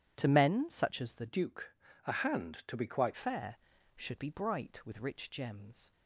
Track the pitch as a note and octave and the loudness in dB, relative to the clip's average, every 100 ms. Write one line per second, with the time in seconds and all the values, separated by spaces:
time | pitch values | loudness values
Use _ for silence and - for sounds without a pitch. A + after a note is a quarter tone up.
0 | _ - D3 C#3+ C#3+ G#3+ E4 - - - | _ 2 8 8 8 4 0 2 0 0
1 | B2 - A#2 F#3 F3 - - _ - - | -6 -6 -2 0 0 -4 -14 _ -20 -8
2 | - - C4+ D4+ E2+ D#2+ - A#2 A#2 - | -4 -2 0 0 -4 -10 -10 -4 -2 2
3 | A#2+ - B3+ A#3 G#2 - _ _ _ - | 0 0 -4 -4 -6 -10 _ _ _ -12
4 | - A#2+ C#3+ - G#3 F3+ G#2 - - G#2+ | -8 -6 -6 -2 -2 -2 -4 -12 -12 -6
5 | C3 - - - B2 G#2 G#2 - - _ | -6 -6 -10 -6 -6 -8 -10 -8 -8 _